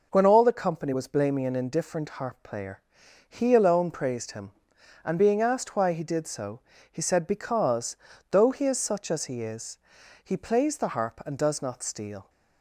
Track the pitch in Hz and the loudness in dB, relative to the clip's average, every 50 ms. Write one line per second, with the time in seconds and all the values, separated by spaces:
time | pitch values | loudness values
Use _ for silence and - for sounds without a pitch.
0 | _ _ - 196 196 196 208 226 240 240 233 - - 190 165 - - 143 131 135 | _ _ 2 4 6 8 8 8 8 6 2 2 -2 -2 -2 -2 -4 -2 -2 -2
1 | 131 - - 143 143 143 139 139 131 127 127 127 127 127 127 160 165 - - 165 | -4 0 0 2 2 2 0 0 -2 -2 -2 -2 -4 -2 -2 -2 -4 -2 -6 -6
2 | 151 - - - 135 127 - _ _ - - 104 98 95 98 _ _ _ _ _ | -6 -6 -8 -8 -8 -8 -10 _ _ -10 -8 -8 -8 -8 -10 _ _ _ _ _
3 | - - - - _ _ - - 233 247 247 226 202 180 170 175 175 175 - - | -20 -20 -20 -20 _ _ -6 -2 2 4 6 6 6 6 4 4 2 -2 -4 -4
4 | 156 127 123 117 - - - 107 101 104 _ _ _ _ _ _ _ - - - | -4 -2 -2 -4 -8 -10 -12 -12 -12 -14 _ _ _ _ _ _ _ -20 -20 -12
5 | _ - 165 170 202 208 208 208 226 240 254 254 - - - 208 190 180 170 160 | _ -4 2 4 4 4 4 2 0 0 0 -2 -6 -6 -2 0 0 0 0 -2
6 | 165 - 170 165 160 - - - 107 101 107 123 _ _ _ - - _ _ - | -4 -4 -4 -4 -4 -6 -10 -10 -10 -10 -10 -14 _ _ _ -20 -20 _ _ -8
7 | 156 - 190 180 160 165 202 202 - - 240 220 185 135 120 117 120 - - _ | -4 0 0 0 0 0 -4 -6 -4 -4 -2 0 2 2 0 0 -2 -8 -12 _
8 | - - - - _ _ - 185 226 262 262 - 285 269 262 - - - 214 190 | -20 -20 -20 -20 _ _ 4 6 6 6 4 0 -2 -2 0 -2 -2 -4 -4 -6
9 | - - 170 147 - - 127 120 113 110 110 113 - - - _ _ _ _ - | -4 -6 -6 -4 -4 -8 -8 -8 -6 -8 -8 -10 -12 -16 -18 _ _ _ _ -20
10 | - - - _ _ - 190 180 - - 226 240 285 302 285 - - - - 120 | -20 -20 -20 _ _ -8 -8 -8 -4 0 0 0 0 0 -2 -4 -6 -4 -2 -4
11 | 113 113 _ - - 147 143 123 151 151 147 - 143 127 120 _ - - - - | -4 -4 _ -12 -12 -10 -4 0 0 0 0 -2 -6 -8 -8 _ -10 -10 -8 -8
12 | 107 104 104 98 - _ _ _ _ _ _ _ | -10 -10 -10 -14 -16 _ _ _ _ _ _ _